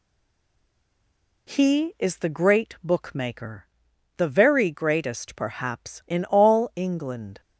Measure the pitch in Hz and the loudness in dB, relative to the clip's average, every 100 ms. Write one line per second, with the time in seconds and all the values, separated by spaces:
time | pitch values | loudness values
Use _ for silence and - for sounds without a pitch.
0 | _ _ _ _ _ _ _ _ _ _ | _ _ _ _ _ _ _ _ _ _
1 | _ _ _ _ - - 277 285 330 - | _ _ _ _ -6 2 2 2 -2 -4
2 | 190 - 170 147 185 208 226 - 165 175 | -6 -4 -6 0 2 2 0 -14 -2 -2
3 | - 143 123 - 110 110 _ _ _ _ | -2 -8 -8 -8 -14 -14 _ _ _ _
4 | _ - 170 139 254 285 185 147 160 156 | _ -4 0 4 4 4 0 -2 -2 -2
5 | 135 117 - - 110 - 127 117 - - | -2 -10 -14 -10 -10 -6 -8 -8 -14 -20
6 | _ 175 185 202 214 220 233 - 185 170 | _ -4 0 4 6 4 0 -6 -6 -4
7 | 139 120 104 98 _ | -6 -8 -12 -16 _